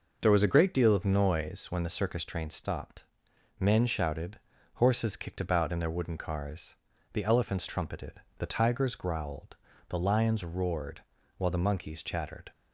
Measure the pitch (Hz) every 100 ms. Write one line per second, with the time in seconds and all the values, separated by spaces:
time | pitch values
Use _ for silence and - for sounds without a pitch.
0 | _ _ 110 104 98 135 185 135 117 101
1 | 98 98 98 82 78 95 - 87 85 -
2 | 95 87 - 82 78 - - 80 - -
3 | _ _ _ _ _ _ 98 110 120 -
4 | 85 78 87 107 _ _ _ - 127 117
5 | 113 - - - 90 87 80 85 82 85
6 | 82 82 - 76 73 78 - - _ _
7 | _ 107 98 120 120 95 - - 80 -
8 | 73 - _ _ 95 - 117 123 131 -
9 | 90 82 73 69 - - _ - _ 87
10 | 92 107 113 110 87 87 90 82 71 -
11 | _ _ _ _ 92 87 95 98 - 80
12 | - 85 76 - - _ _